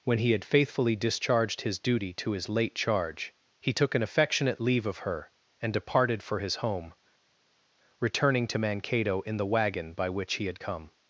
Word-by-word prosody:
When 120 Hz, -2 st, +2 dB
he 120 Hz, +1 st, +4 dB
had 105 Hz, -5 st, +1 dB
faithfully 135 Hz, -5 st, +3 dB
discharged 115 Hz, 0 st, +1 dB
his 100 Hz, -6 st, -2 dB
duty 115 Hz, -5 st, 0 dB
to 110 Hz, -, -3 dB
his 95 Hz, -2 st, -4 dB
late 115 Hz, +1 st, 0 dB
charge, 90 Hz, -8 st, -1 dB, 0.2 s
he -, -, 0 dB
took 145 Hz, -2 st, +2 dB
an -, -, +2 dB
affectionate 140 Hz, +2 st, +2 dB
leave 120 Hz, -1 st, +2 dB
of 100 Hz, -, -4 dB
her, -, -, -5 dB, 0.3 s
and 115 Hz, -, -1 dB
departed 115 Hz, +1 st, +1 dB
for 105 Hz, -, -3 dB
his 95 Hz, -2 st, -1 dB
home, 95 Hz, -8 st, -4 dB, 1.0 s
returning 130 Hz, -5 st, +3 dB
to 110 Hz, -, -1 dB
Mankato 105 Hz, -1 st, 0 dB
in 110 Hz, 0 st, -5 dB
the 100 Hz, -1 st, -2 dB
wagon 105 Hz, -7 st, +1 dB
by 90 Hz, +2 st, -2 dB
which 95 Hz, 0 st, -2 dB
he 105 Hz, -, -3 dB
had 90 Hz, +1 st, -6 dB
come. 80 Hz, -6 st, -8 dB
110 Hz, 185 wpm, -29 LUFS, 100-120 Hz, 1.0 s, he